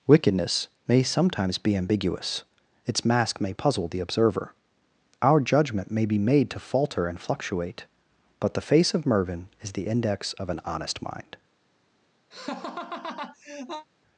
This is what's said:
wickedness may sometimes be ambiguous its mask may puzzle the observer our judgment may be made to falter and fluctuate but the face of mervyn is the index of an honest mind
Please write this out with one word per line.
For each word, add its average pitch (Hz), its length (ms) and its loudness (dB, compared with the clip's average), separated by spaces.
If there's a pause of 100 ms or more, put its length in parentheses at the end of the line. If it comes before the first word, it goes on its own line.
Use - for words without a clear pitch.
wickedness 98 600 4 (200)
may 127 160 4
sometimes 123 560 0
be 104 160 2
ambiguous 92 680 -2 (440)
its - 180 -4
mask 120 340 2
may 95 140 -4
puzzle 95 380 0
the 92 100 -6
observer 107 540 0 (720)
our 147 160 6
judgment 127 500 0
may 110 160 0
be 104 140 2
made 120 320 4
to - 80 -10
falter 127 480 -2
and 85 120 -6
fluctuate - 680 -6 (540)
but 104 140 0
the 95 80 0
face 156 340 4
of 170 120 -2
mervyn 92 420 0 (140)
is 101 100 -12
the 95 140 -6
index 110 480 -2
of 90 160 -8
an 82 160 -4
honest - 340 -6
mind - 380 -12 (2750)